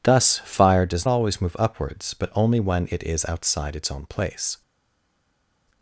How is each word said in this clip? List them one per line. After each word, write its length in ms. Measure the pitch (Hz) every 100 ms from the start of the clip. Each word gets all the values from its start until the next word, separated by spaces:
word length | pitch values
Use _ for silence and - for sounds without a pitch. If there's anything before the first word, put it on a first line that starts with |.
Thus 360 | - 127 - -
fire 420 | - - 95 92
does 220 | 90 87 127
always 340 | 123 110 -
move 140 | 90 -
upwards, 560 | 110 - 71 - -
but 180 | - 92
only 260 | 101 110 120
when 280 | 95 90 87
it 120 | 85
is 240 | - 80 -
outside 480 | 85 - - 73 78
its 160 | -
own 140 | 69 69
place. 500 | - 95 - - - _ _ _ _ _ _ _ _ _ _ _ _